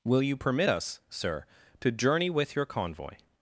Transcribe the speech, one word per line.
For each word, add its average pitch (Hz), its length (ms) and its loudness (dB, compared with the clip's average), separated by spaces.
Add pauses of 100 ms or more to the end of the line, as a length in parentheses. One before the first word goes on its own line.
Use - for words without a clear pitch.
Will 127 200 4
you 139 120 0
permit 135 360 2
us, 87 320 -2 (100)
sir, 80 340 -4 (360)
to 127 100 2
journey 143 400 2
with 147 240 -2
your 143 120 -2
convoy? 78 500 -6 (260)